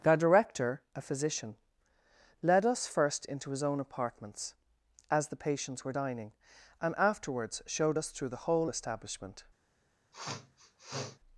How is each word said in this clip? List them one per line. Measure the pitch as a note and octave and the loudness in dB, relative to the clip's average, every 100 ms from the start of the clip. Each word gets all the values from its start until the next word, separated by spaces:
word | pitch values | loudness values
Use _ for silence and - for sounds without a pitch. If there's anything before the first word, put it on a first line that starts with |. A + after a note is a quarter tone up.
The | D#3 | 6
director, | D#3+ E3 F#3+ A3+ - B2 C3 _ | 6 8 6 6 -2 -2 -2 _
a | - | -14
physician, | - C#3 D3+ - A2 - _ _ _ _ _ _ _ _ | -6 -2 -2 -2 -8 -14 _ _ _ _ _ _ _ _
led | E3 F#3 | 4 6
us | A3+ B3 - | 4 0 -2
first | - D3 - - | 2 2 0 -6
into | C#3 C#3+ | -8 -6
his | C3+ | -2
own | D3 C#3+ | -2 -2
apartments, | C3+ - A#2+ - G#2 - - _ _ _ _ _ _ | -6 -4 -4 -4 -16 -10 -12 _ _ _ _ _ _
as | D3+ D3 | 2 2
the | |
patients | C3+ D#3 C#3+ - B2+ | -4 -4 -2 -4 -8
were | C3+ | -6
dining, | C3+ C#3 A#2+ G#2+ _ _ - - _ | -4 -4 -6 -10 _ _ -20 -20 _
and | E3 - | -4 2
afterwards | G3+ G#3 - B2 A2 - - | 2 2 -4 -4 -4 -8 -8
showed | - D#3 D3+ | 0 2 2
us | - | -4
through | - C3 | -6 -6
the | A#2+ | -4
whole | - E3 D#3+ | 0 2 2
establishment. | - - A2+ G#2 - G2 - - _ _ _ _ _ _ - - - - _ - _ - C3+ - - _ | -2 -6 -8 -8 -10 -12 -14 -20 _ _ _ _ _ _ -14 -10 -10 -14 _ -20 _ -10 -8 -8 -12 _